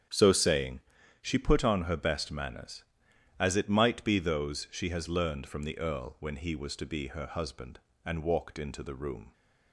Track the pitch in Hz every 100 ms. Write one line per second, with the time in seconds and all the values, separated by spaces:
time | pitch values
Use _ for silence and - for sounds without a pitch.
0 | _ - 101 92 90 76 65 64 _ _
1 | - _ - 131 - 151 123 98 82 80
2 | 80 76 - 76 67 60 - - _ _
3 | _ _ _ - 95 95 98 104 120 113
4 | - 101 85 76 73 73 - - 90 85
5 | 85 87 85 71 69 76 73 - 82 69
6 | 60 - 76 71 85 76 71 - 73 80
7 | 67 82 71 87 76 - 62 - _ _
8 | - 82 78 80 - - 71 - 69 65
9 | 71 58 57 _ _ _ _